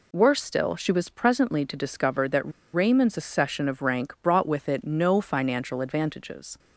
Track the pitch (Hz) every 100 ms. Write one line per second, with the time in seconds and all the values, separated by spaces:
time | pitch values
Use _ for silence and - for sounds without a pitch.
0 | _ 170 240 285 - - - - - 180
1 | - - 240 247 262 151 143 147 143 -
2 | 135 135 135 139 139 - _ 170 208 254
3 | 240 - - - 143 - 143 131 135 127
4 | 123 - 175 180 170 147 - 139 147 156
5 | 175 196 - 139 131 123 - 127 131 151
6 | 156 - - - - - _